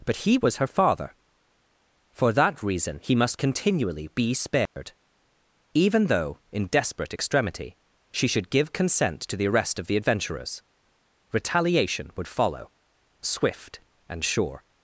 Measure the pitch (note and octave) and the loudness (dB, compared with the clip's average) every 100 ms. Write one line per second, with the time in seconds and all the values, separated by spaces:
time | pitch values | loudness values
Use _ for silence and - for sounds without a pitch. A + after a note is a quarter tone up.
0 | - - G3+ B3+ C3+ - C3+ - F#3 G2+ | -4 -2 2 2 2 0 0 2 2 2
1 | C#2 _ _ _ _ _ _ _ _ _ | -4 _ _ _ _ _ _ _ _ _
2 | _ - A#2+ A2 F3 D#3 G#2 F2+ E2+ D2 | _ 0 2 4 2 2 -2 0 -2 -4
3 | - B2 A#2+ - C#3 C3 G#3 F#3 G#2 D#2 | 0 2 2 0 -2 0 0 0 -2 -4
4 | D#2 - A#2 B2+ - C#3 G#2 C#2 C2 _ | -6 -2 0 0 2 0 -2 -6 -16 _
5 | _ _ _ _ _ _ _ D3+ F#3+ A3 | _ _ _ _ _ _ _ 2 4 4
6 | G3 G2 D2+ - _ G#2 F#2+ D3 - - | 4 2 0 -8 _ -4 0 0 0 -4
7 | D#2 - - C#3+ G#2+ - C2 _ _ _ | -8 -6 0 0 0 -6 -12 _ _ _
8 | _ - B2+ A#2 F2+ C3+ D3+ - F#3 - | _ -2 0 0 0 0 0 0 2 2
9 | A2+ D2 - G2 G2+ A2+ - - F2 G#2 | 0 -2 -8 -2 2 2 0 -4 -2 0
10 | A#2 G#2+ - C#2+ B1 - _ _ _ _ | 2 0 -2 -8 -8 -12 _ _ _ _
11 | _ _ _ A2+ - F3 E3+ E3+ F#2+ - | _ _ _ -4 0 0 2 2 0 -4
12 | D2 - F2 - A2 C2 - _ _ _ | -8 -8 -6 0 0 0 -14 _ _ _
13 | _ _ - - - - - - _ _ | _ _ -2 0 0 -2 -16 -20 _ _
14 | _ E2+ - - E2 C2+ _ _ | _ -6 -2 0 -2 -4 _ _